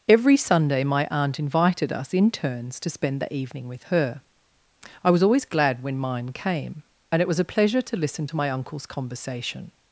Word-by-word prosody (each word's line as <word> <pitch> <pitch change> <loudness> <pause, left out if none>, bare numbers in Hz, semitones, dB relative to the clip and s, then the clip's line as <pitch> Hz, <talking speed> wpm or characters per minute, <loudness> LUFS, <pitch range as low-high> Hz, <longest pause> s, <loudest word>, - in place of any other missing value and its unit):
Every 235 +6 +9
Sunday 155 - +3
my 140 +2 +1
aunt 145 -2 -1
invited 160 +1 +1
us 135 +6 -7
in 200 +4 +5
turns 125 - -6
to 170 - -4
spend 140 -2 -3
the - - -5
evening 130 -2 -7
with 125 0 -12
her. 145 -7 0 0.8
I 180 - +6
was 175 +1 +5
always 235 +8 +5
glad 140 -6 +1
when 135 0 -5
mine 130 -1 -4
came, 155 -2 -5 0.3
and 165 - +3
it 180 - +2
was 170 -1 0
a 180 - +3
pleasure 215 +7 +2
to 235 - -6
listen 150 -1 -3
to 155 +3 -8
my 145 -1 0
uncle's 130 +2 -7
conversation. 125 -2 -8
145 Hz, 195 wpm, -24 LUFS, 130-175 Hz, 0.8 s, Every